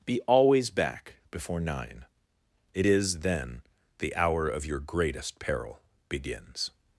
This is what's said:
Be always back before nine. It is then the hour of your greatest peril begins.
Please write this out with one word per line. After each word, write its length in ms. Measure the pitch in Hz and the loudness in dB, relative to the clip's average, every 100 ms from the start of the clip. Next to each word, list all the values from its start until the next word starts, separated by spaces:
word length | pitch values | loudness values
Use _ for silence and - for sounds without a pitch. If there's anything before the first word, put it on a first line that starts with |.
Be 140 | - 123 | -2 -4
always 500 | - 127 135 135 120 | 4 6 8 6 2
back 460 | - 73 58 - - _ | -2 -2 -4 -18 -20 _
before 300 | 85 - 85 | -10 -6 -4
nine. 460 | 82 69 58 60 - _ _ _ _ _ _ | -2 -4 -8 -14 -20 _ _ _ _ _ _
It 140 | 95 98 | 0 4
is 340 | 101 98 87 | 4 2 -2
then 440 | 92 85 62 60 _ _ _ _ | -2 -2 -4 -12 _ _ _ _
the 180 | 76 - | -6 0
hour 320 | 85 82 78 | 2 2 0
of 180 | 69 73 | -2 -4
your 140 | 71 | -6
greatest 600 | 73 87 80 67 - _ | -4 0 0 -2 -12 _
peril 420 | - 65 55 - _ _ _ | -4 -4 -6 -14 _ _ _
begins. 640 | - 69 58 - - - _ _ | -8 -6 -10 -12 -10 -10 _ _